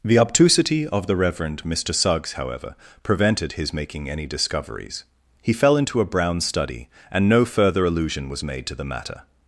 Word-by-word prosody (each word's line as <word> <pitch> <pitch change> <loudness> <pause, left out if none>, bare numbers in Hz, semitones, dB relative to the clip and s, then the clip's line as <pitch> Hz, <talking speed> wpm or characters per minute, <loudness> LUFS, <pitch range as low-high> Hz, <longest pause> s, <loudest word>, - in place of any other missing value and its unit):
The 115 +1 +4
obtusity 155 +6 +5
of 100 -7 -3
the 100 -1 0
Reverend 85 -4 -2
Mister 80 -1 -3
Suggs, - - +1
however, 65 -1 -9 0.3
prevented 105 +1 +1
his 80 -5 -4
making 75 -2 -8
any 75 +1 -7
discoveries. - - -5 0.4
He - - +1
fell 140 +6 +5
into 140 -4 0
a 110 - +2
brown 85 -1 -1
study, 65 -6 -3 0.2
and 95 +2 +2
no 115 +2 +6
further 100 -5 +2
allusion 80 -5 -2
was 70 - -7
made 65 -4 -8
to - - -6
the - - -8
matter. 65 -3 -9
90 Hz, 175 wpm, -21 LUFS, 75-115 Hz, 0.4 s, no